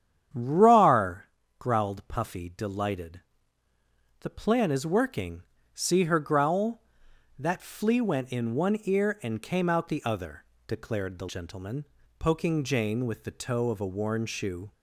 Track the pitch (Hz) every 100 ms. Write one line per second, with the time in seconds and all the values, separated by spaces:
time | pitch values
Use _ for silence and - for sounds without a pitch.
0 | _ _ _ 123 123 160 226 233 180 120
1 | 95 90 - _ _ _ 127 110 104 101
2 | _ - 110 92 87 90 104 98 104 95
3 | 82 87 _ _ _ _ _ _ _ _
4 | _ _ - - - 247 190 135 156 196
5 | 254 - 90 85 - _ _ - - 180
6 | 165 165 143 147 147 185 220 233 _ _
7 | - - _ - 147 180 - - 214 240
8 | 220 139 127 123 117 117 185 214 190 196
9 | 208 202 117 110 - 180 175 170 165 151
10 | 120 107 85 76 _ _ - 113 - 110
11 | 95 90 92 95 85 98 95 131 143 _
12 | _ _ 160 160 175 160 131 131 107 113
13 | 123 107 - - - 120 120 101 98 95
14 | 107 113 110 - 104 90 101 _